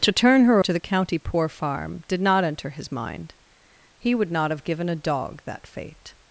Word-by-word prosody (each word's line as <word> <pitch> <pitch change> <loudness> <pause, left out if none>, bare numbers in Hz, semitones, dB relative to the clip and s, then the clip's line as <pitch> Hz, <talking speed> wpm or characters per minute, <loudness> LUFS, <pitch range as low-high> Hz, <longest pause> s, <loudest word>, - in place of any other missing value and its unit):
To 210 - +6
turn 250 +5 +7
her 240 -4 +6
to 185 -1 +3
the 170 - -1
county 185 -3 -1
poor 160 +1 -2
farm 150 +3 -6
did 185 -1 -2
not 190 -1 +4
enter 155 -1 -5
his 145 - -12
mind. 115 -10 -9 0.6
He 240 0 0
would 210 -7 -1
not 155 -2 0
have 155 -2 -6
given 170 +1 -3
a 170 - -1
dog 150 -4 -4
that - - -12
fate. - - -15
170 Hz, 210 wpm, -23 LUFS, 155-190 Hz, 0.6 s, turn